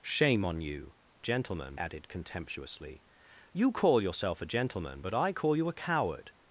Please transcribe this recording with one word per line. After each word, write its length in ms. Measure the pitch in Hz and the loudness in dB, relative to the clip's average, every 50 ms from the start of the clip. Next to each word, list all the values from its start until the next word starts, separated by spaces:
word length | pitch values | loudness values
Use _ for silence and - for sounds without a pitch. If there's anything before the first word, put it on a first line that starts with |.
Shame 420 | - - - - 156 143 123 107 98 | -6 -4 2 4 6 6 6 6 4
on 180 | 90 82 82 | 2 0 -2
you," 320 | 80 73 73 73 - - - _ _ _ _ _ | -2 -4 -6 -6 -10 -14 -18 _ _ _ _ _
gentleman 560 | - 113 120 127 123 - 95 80 69 67 69 | -2 -2 0 0 0 -2 -4 -6 -6 -8 -8
added 320 | 71 85 82 - 78 - _ | -6 -6 -6 -6 -12 -14 _
contemptuously. 920 | - 92 82 - - 87 80 - - - 69 - - - 78 69 - - _ _ _ - - - - - - - | -10 -10 -8 -6 -8 -8 -8 -8 -10 -10 -10 -10 -12 -12 -12 -14 -14 -16 _ _ _ -20 -20 -20 -20 -20 -20 -8
"You 180 | - 170 233 269 | -2 2 2 2
call 320 | 226 - - 180 135 117 | 4 6 6 8 8 6
yourself 380 | 101 92 85 - - 95 85 - | 4 2 -2 0 -2 -2 -2 -2
a 60 | - | -6
gentleman, 560 | 80 - 120 127 127 - 98 82 69 67 69 | -2 0 0 0 0 -2 -4 -4 -4 -8 -6
but 100 | 69 92 | -6 -2
I 220 | 104 123 160 196 180 | 0 0 0 0 -2
call 240 | - - 151 151 156 | 0 0 2 2 2
you 100 | 160 170 | 0 -2
a 60 | 165 | -4
coward." 580 | - - 175 170 156 120 87 76 - - - - _ _ _ | -6 -4 -2 0 0 0 0 -2 -6 -12 -18 -20 _ _ _